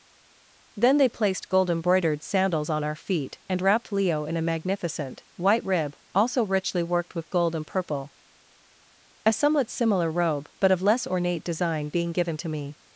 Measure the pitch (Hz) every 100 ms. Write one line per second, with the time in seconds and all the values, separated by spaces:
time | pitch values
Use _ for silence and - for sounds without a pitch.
0 | _ _ _ _ _ _ _ - 240 285
1 | 262 - 208 190 - 190 175 165 175 185
2 | 165 151 - 190 190 160 151 156 151 151
3 | - 175 135 - - 180 190 220 - 196
4 | 190 156 151 165 165 165 180 196 165 -
5 | 135 120 _ - 185 233 190 180 147 -
6 | _ 190 240 262 208 190 - 180 170 175
7 | 170 170 - 180 170 165 156 190 180 143
8 | 139 _ _ _ _ _ _ _ _ _
9 | _ _ 220 220 294 302 240 - 233 196
10 | 165 165 170 147 147 _ 190 180 190 240
11 | 220 185 180 175 - 165 170 156 151 170
12 | 170 170 170 156 165 151 143 143 _